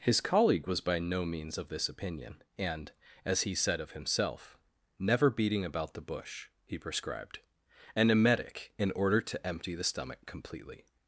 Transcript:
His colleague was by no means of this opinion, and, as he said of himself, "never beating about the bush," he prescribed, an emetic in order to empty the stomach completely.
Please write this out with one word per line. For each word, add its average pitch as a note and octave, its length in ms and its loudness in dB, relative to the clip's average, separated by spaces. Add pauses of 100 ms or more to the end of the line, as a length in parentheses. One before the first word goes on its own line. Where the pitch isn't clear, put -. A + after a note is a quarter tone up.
His A#2+ 160 4
colleague F3 460 4
was F2+ 160 -2
by F2+ 160 2
no F2 280 0
means D#2+ 340 -4
of E2+ 100 -8
this - 180 -4
opinion, D#2 540 -8 (160)
and, E2+ 340 -4 (320)
as F#2 200 0
he G2 100 -2
said F2 260 0
of D#2 120 -8
himself, - 680 -4 (400)
"never B2 320 2
beating G#2+ 340 0
about D#2+ 300 -4
the - 80 -10
bush," - 460 -10 (180)
he F2 140 -6
prescribed, - 580 -6 (600)
an A2+ 120 6
emetic A2+ 680 4
in G2 140 0
order G2 280 4
to - 240 -8
empty F2 300 -6
the E2+ 80 -6
stomach - 420 -4
completely. - 600 -12 (220)